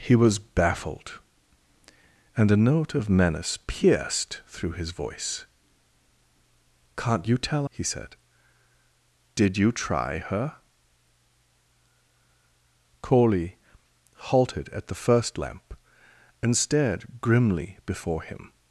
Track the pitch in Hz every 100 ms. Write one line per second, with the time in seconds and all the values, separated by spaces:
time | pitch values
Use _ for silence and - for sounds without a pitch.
0 | - 120 117 98 - - 85 82 80 76
1 | - - _ _ _ _ _ _ - _
2 | _ _ _ - 104 104 117 160 156 -
3 | 107 92 90 78 - - - - 190 92
4 | - - - - _ - 87 80 82 82
5 | 71 - - - - _ _ _ _ _
6 | _ _ _ _ _ _ _ _ _ -
7 | 123 110 85 123 - 151 143 - 113 -
8 | - - _ _ _ _ _ _ _ _
9 | _ _ _ - 101 95 104 117 - 80
10 | 62 80 - 98 143 - _ _ _ _
11 | _ _ _ _ _ _ _ _ _ _
12 | _ _ _ _ _ _ _ _ _ _
13 | - 127 117 95 85 - _ _ _ _
14 | _ _ - 131 127 - 71 - - 95
15 | - 120 - - 67 - _ - _ _
16 | _ _ _ _ 117 120 - 151 135 87
17 | - 120 120 120 117 87 101 - - 92
18 | 90 80 - - - _ _